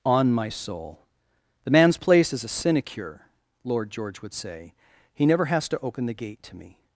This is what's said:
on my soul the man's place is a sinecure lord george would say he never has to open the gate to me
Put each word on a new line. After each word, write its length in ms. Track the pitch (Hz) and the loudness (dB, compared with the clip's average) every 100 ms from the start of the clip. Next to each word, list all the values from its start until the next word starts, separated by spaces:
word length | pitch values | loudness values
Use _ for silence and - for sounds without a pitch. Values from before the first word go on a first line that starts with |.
on 280 | 135 127 131 | 2 4 4
my 160 | 117 110 | 2 -4
soul 560 | - - 87 80 - _ _ _ _ _ _ | -8 -10 -12 -12 -18 _ _ _ _ _ _
the 80 | - | 4
man's 260 | 151 170 160 | 6 6 4
place 360 | - 175 165 | 6 6 6
is 100 | 127 | -4
a 40 | 113 | -8
sinecure 800 | - 170 156 - - 87 76 _ _ _ _ | -4 0 0 -2 -12 -12 -14 _ _ _ _
lord 280 | 123 120 107 | -6 -4 -4
george 320 | 113 107 95 | -8 -10 -10
would 100 | 104 | -14
say 400 | - 101 82 85 _ _ _ _ | -12 -12 -14 -16 _ _ _ _
he 140 | - 147 | 0 2
never 180 | 170 | 4
has 240 | 147 165 - | 2 -2 -2
to 100 | 156 | -6
open 260 | 127 123 120 | -6 -6 -8
the 80 | |
gate 260 | 107 110 107 | -6 -12 -12
to 140 | - | -18
me 240 | 90 90 85 _ | -18 -18 _ _